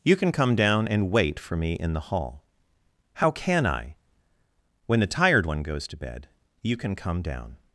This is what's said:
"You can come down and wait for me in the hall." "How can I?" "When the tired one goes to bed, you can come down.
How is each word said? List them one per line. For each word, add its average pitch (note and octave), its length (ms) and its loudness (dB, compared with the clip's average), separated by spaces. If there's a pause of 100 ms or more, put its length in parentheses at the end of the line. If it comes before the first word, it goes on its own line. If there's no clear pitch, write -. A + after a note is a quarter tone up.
"You F3+ 120 6
can F#3+ 160 0
come B2+ 240 2
down G#2+ 320 4
and G#2 240 2
wait F#2 280 2
for - 180 -8
me E2 180 0
in E2 200 -2
the D#2 60 -2
hall." C2+ 440 -6 (720)
"How D#3 180 0
can E3+ 360 0
I?" C2 300 -4 (880)
"When A#2 140 4
the G#2 60 4
tired D3+ 400 2
one D2+ 200 -2
goes D2 240 -6
to C#2+ 100 -12
bed, B1 300 -12 (340)
you A#2 140 -2
can G2 200 -6
come F2 260 -4
down. B1 360 -8 (160)